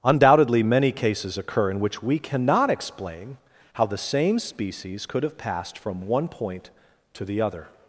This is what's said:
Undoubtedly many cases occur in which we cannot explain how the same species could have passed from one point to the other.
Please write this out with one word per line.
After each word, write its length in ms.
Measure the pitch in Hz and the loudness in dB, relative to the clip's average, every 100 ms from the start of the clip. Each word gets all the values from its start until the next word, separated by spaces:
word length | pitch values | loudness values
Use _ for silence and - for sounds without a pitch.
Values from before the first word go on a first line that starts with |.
Undoubtedly 600 | 123 147 135 151 131 120 | 4 8 8 8 6 4
many 280 | 110 127 135 | 4 4 2
cases 460 | 123 113 104 98 95 | 0 -2 -2 -6 -8
occur 320 | - - 101 | -4 0 0
in 100 | 98 | 0
which 220 | 104 - | -2 -2
we 160 | 113 151 | -2 -4
cannot 520 | - 135 127 190 269 | -2 -2 2 2 2
explain 680 | 165 - - 92 82 110 135 _ _ _ | -2 -6 -10 -12 -10 -16 -18 _ _ _
how 120 | - | -2
the 120 | 110 101 | -2 -2
same 420 | - 139 170 226 | -4 0 0 -2
species 680 | - - 101 - 92 98 | -6 -8 -8 -8 -12 -12
could 200 | - 127 | -6 -4
have 140 | 151 143 | -4 -6
passed 400 | 113 87 87 - | -6 -6 -8 -10
from 240 | 107 92 | -8 -8
one 260 | 95 123 170 | -2 -2 -2
point 420 | - 104 92 - _ _ _ _ | -8 -8 -8 -16 _ _ _ _
to 120 | - 95 | -12 -6
the 160 | 104 | -2
other. 280 | 107 87 76 _ | -2 -4 -18 _